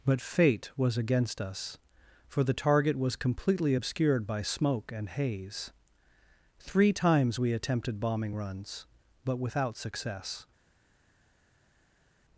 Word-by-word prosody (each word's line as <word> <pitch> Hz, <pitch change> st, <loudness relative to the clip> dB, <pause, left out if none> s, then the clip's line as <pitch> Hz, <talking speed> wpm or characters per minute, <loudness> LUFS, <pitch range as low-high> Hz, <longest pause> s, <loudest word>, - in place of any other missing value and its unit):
But 135 Hz, -2 st, +3 dB
fate 145 Hz, -, +3 dB
was 125 Hz, -3 st, +2 dB
against 120 Hz, -1 st, +1 dB
us, 95 Hz, -1 st, -7 dB, 0.5 s
for 140 Hz, -, +1 dB
the 135 Hz, -1 st, +1 dB
target 150 Hz, +1 st, +4 dB
was 130 Hz, -1 st, 0 dB
completely 150 Hz, +3 st, +1 dB
obscured 130 Hz, -, +1 dB
by 105 Hz, -1 st, -3 dB
smoke 130 Hz, -1 st, -1 dB
and 105 Hz, -2 st, -6 dB
haze. 105 Hz, -8 st, -5 dB, 0.9 s
Three 200 Hz, +1 st, +4 dB
times 145 Hz, -10 st, +4 dB
we 125 Hz, -1 st, +1 dB
attempted 115 Hz, -2 st, -2 dB
bombing 110 Hz, -2 st, -2 dB
runs, 100 Hz, -1 st, -8 dB, 0.4 s
but 130 Hz, -1 st, -1 dB
without 125 Hz, -1 st, -2 dB
success. 110 Hz, -3 st, -7 dB
125 Hz, 115 wpm, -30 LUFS, 110-140 Hz, 0.9 s, target